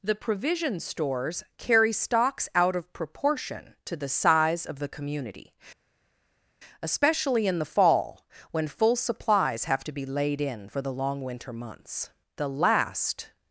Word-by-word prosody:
The 215 +2 +1
provision 250 - -1
stores 140 0 -3 0.2
carry 225 -1 +5
stocks 235 +4 +1
out 180 +1 +4
of 180 0 -5
proportion 280 - -3
to 170 - -5
the 145 -3 -6
size 160 +4 +4
of 140 - -9
the 145 -1 -4
community, 145 - -8 1.3
especially 275 - +2
in 180 -3 +1
the 155 - -5
fall - - +3 0.3
when 160 -1 -1
full 220 - +3
supplies 215 - +1
have 135 0 -1
to 150 - -6
be 140 -2 -6
laid 145 +2 -1
in 115 -8 -5
for 135 +7 -5
the 135 0 -4
long 135 +1 -3
winter 125 -1 -8
months. 115 -1 -8 0.3
The 145 -2 -3
last 135 - +1
160 Hz, 145 wpm, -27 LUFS, 140-220 Hz, 1.3 s, carry